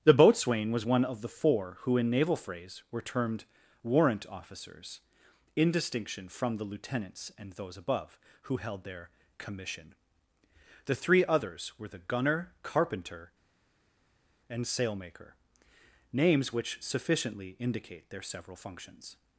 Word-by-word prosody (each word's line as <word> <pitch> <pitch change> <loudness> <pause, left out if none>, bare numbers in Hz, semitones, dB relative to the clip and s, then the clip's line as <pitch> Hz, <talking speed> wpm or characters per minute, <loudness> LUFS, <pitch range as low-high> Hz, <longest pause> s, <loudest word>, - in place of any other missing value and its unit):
The 155 - +12
boatswain 120 - +7
was 120 -1 0
one 125 +3 +4
of 130 -4 -5
the 120 - -6
four 100 - +1
who 125 -1 +2
in 120 -1 +2
naval 155 +7 +3
phrase 90 -6 -11
were 115 -1 -5
termed 115 -3 -3 0.4
"warrant" 125 -3 +3
officers, - - -13 0.6
in 160 +2 +5
distinction 120 - -3
from 115 +5 -3
the 110 - -6
lieutenants 105 0 -7
and 100 -3 -14
those 95 0 -11
above, 95 - -4 0.2
who 130 - -2
held 100 -6 -8
their 90 -3 -12 0.3
"commission." 95 -2 -9 0.9
The 135 -2 +1
three 185 +4 +6
others 155 -2 0
were 105 - -10
the 95 -4 -16
gunner, 150 - 0
carpenter, 85 - -2 1.2
and 120 0 -4
sailmaker, 100 -8 -4 0.8
names 140 -2 +4
which 115 -1 -3
sufficiently 120 - -2
indicate 120 -3 -6
their - - -11
several - - -10
functions. - - -14
120 Hz, 135 wpm, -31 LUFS, 100-135 Hz, 1.2 s, The